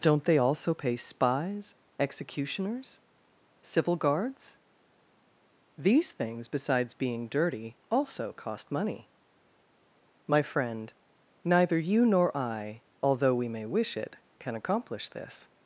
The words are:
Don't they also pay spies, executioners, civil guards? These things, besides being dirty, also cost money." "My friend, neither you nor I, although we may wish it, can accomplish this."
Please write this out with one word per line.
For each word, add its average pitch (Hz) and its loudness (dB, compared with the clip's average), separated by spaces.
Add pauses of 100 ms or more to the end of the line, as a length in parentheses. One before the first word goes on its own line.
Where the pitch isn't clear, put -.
Don't 151 4
they 156 6
also 143 2
pay 123 -2
spies, 165 -2 (240)
executioners, 190 -4 (600)
civil - 0
guards? 165 -2 (1200)
These 214 4
things, 117 -6
besides 127 0
being 117 -4
dirty, 120 -2 (140)
also 226 -2
cost - -8
money." 170 -4 (1160)
"My 151 4
friend, 117 -4 (520)
neither 175 4
you 196 2
nor 185 4
I, 113 -4 (220)
although 135 4
we 123 0
may 110 -6
wish 196 -2
it, - -6 (240)
can 117 -6
accomplish 147 -4
this." - -14 (160)